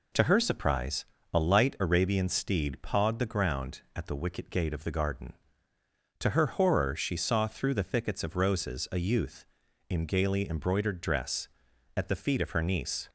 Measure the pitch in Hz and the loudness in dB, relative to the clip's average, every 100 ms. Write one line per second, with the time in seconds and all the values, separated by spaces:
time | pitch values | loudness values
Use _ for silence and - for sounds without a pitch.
0 | _ 120 110 208 - - 80 65 65 - | _ 0 4 2 2 0 0 0 -2 -8
1 | - _ _ 82 80 101 131 - 90 87 | -10 _ _ 2 4 4 4 0 2 4
2 | 92 98 92 - - 92 73 67 - 104 | 4 2 0 -2 -2 0 0 -4 -2 0
3 | 107 113 120 107 92 69 65 - _ - | 0 0 -4 0 0 0 -4 -10 _ -10
4 | - 71 87 - - 92 80 73 - 76 | -6 -4 -4 -6 -4 -2 -2 -2 -4 -2
5 | 76 71 60 - _ _ _ _ _ _ | -2 -4 -12 -14 _ _ _ _ _ _
6 | _ _ 107 117 151 - 185 117 69 71 | _ _ 0 2 2 2 4 4 2 -2
7 | - 87 - 113 110 - 135 117 92 120 | -4 -4 0 0 0 -2 0 0 0 -2
8 | 113 - 80 90 95 92 - 64 - 90 | -2 -4 -4 2 2 2 -2 -6 -4 -2
9 | 87 117 73 - - _ _ _ _ 87 | 0 0 0 -6 -20 _ _ _ _ -2
10 | 80 95 95 98 85 80 87 98 104 90 | 0 2 2 0 -2 -2 0 0 0 -4
11 | 87 71 - - - _ _ _ _ - | -2 -2 -2 -8 -10 _ _ _ _ -4
12 | - 95 - 131 82 85 82 90 60 - | -2 -2 0 -2 0 0 0 0 -2 -8
13 | - | -10